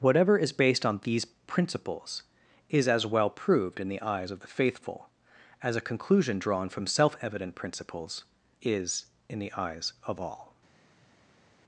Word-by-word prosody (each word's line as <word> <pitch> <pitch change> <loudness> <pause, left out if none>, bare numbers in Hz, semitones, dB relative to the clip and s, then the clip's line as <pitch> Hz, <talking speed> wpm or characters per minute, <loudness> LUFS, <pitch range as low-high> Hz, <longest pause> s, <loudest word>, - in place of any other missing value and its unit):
Whatever 165 +10 +7
is 155 -9 +2
based 130 -3 +5
on 105 -2 +1
these 115 -1 0
principles 175 +9 -4 0.5
is 140 -4 +4
as 115 -2 +4
well 110 -1 +3
proved 90 -1 +1
in 95 - -4
the 95 0 -5
eyes 100 -4 -3
of 95 - -9
the - - -17
faithful, 130 -2 -2 0.5
as 120 -2 -1
a 115 - 0
conclusion 120 - +2
drawn 95 -1 -1
from 100 +1 -7
self 150 +10 +5
evident 105 -6 -6
principles 85 -2 -8 0.4
is 95 -5 0 0.2
in - - -7
the 100 -1 -7
eyes 80 -1 -4
of - - -4
all. - - -10
110 Hz, 155 wpm, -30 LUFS, 95-130 Hz, 0.5 s, Whatever